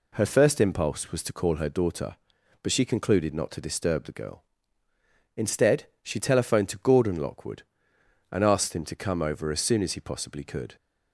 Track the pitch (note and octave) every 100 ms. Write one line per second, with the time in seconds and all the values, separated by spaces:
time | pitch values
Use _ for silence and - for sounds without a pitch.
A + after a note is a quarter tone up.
0 | _ - G#2 - D3 - G2+ F2 D#2 -
1 | - E2+ - - F2 D#2 D2+ E2 F2 -
2 | G1+ - _ _ _ _ G#2 - B2+ A2
3 | - G2 D#2 D2+ D2+ - D#2+ - E2+ D#2
4 | - - G1+ G1+ _ _ _ _ _ _
5 | _ _ _ - G#2+ - A2+ C#3 - _
6 | - A2 - B2+ A#2+ A2 G2 - - C3
7 | A2+ E2+ C2+ - - G1+ _ _ _ _
8 | _ _ _ F#2 G#2 G2 - E2+ D2+ E2
9 | - F2 D#2 D2+ D#2 D2+ - A2+ F2 -
10 | - - - D2 C#2+ D2 A1+ - _ _
11 | _